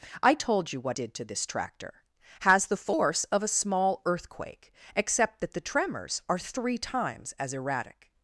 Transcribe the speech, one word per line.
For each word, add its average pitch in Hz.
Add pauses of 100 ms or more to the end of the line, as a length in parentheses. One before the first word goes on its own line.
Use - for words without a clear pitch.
(240)
I 254
told 202
you 131
what 123
did 120
to 120
this 104
tractor. - (380)
Has 190
the 196
force 190
of 202
a 214
small 190
earthquake, - (240)
except -
that 170
the -
tremors 233
are 180
three 240
times -
as 135
erratic. 131 (140)